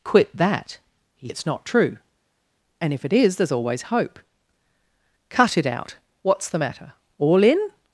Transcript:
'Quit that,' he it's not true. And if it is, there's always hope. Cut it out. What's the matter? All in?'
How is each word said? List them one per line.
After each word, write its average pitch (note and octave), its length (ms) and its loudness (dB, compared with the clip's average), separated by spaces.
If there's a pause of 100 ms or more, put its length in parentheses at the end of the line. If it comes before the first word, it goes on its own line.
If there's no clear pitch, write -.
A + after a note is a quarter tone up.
'Quit - 320 2
that,' E3 440 -2 (360)
he B2+ 140 -16
it's - 180 -12
not D3 200 -6
true. D3+ 320 0 (840)
And D3+ 120 -2
if C3+ 120 -8
it C#3+ 80 -2
is, G3+ 240 4
there's E3 160 0
always A#2+ 300 -2
hope. - 360 -4 (1080)
Cut - 280 2
it D3 100 0
out. - 300 -8 (260)
What's - 260 -2
the E3+ 100 -4
matter? C#3 340 -8 (260)
All E3+ 240 4
in?' F#4 280 2 (220)